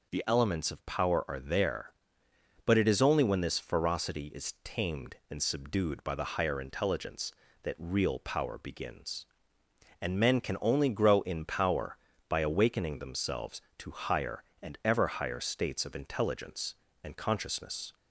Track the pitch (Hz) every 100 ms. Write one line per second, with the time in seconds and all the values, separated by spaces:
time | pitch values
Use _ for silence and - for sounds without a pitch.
0 | _ 90 - 120 113 82 - - - -
1 | 90 85 - 69 67 95 87 55 - _
2 | _ _ _ _ _ _ - 113 107 101
3 | 135 156 117 95 85 - - 85 82 85
4 | - 80 73 71 - - - - 95 73
5 | 64 - _ 73 - 76 69 95 85 67
6 | - 71 71 - 80 69 67 - 104 85
7 | - - - _ _ _ - 71 85 98
8 | 87 65 - 80 64 57 71 - 64 55
9 | - - - _ _ _ _ _ - _
10 | 92 95 117 131 - 95 113 143 143 104
11 | 107 101 - 82 80 - 95 78 53 -
12 | _ _ _ 80 78 82 117 - 82 73
13 | 67 62 - 62 55 - _ - - -
14 | - 85 64 57 _ _ - - 110 113
15 | 87 - 65 62 - - 82 65 71 71
16 | 71 - 92 - - - - - _ _
17 | 76 - - 107 - - - - - _
18 | _